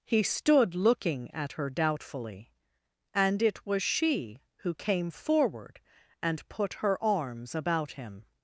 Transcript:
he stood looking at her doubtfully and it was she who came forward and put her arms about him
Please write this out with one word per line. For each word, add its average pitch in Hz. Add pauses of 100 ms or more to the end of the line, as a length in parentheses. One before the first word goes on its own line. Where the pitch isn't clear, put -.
he 220
stood 247
looking 180
at 147
her 143
doubtfully 131 (640)
and 196
it 220
was 196
she 147 (180)
who 175
came 175
forward 208 (400)
and 165
put -
her 196
arms 131
about 160
him 104 (200)